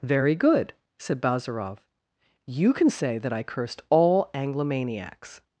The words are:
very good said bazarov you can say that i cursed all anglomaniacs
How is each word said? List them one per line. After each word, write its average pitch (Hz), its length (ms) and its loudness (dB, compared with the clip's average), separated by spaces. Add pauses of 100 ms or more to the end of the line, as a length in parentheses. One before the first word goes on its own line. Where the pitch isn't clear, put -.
very 139 340 2
good 269 380 2 (240)
said 131 240 -6
bazarov 120 580 -4 (680)
you 165 280 2
can 311 160 4
say 127 280 -2
that 113 160 -4
i 110 100 -4
cursed - 460 -6
all 170 440 4
anglomaniacs 135 1080 -6 (180)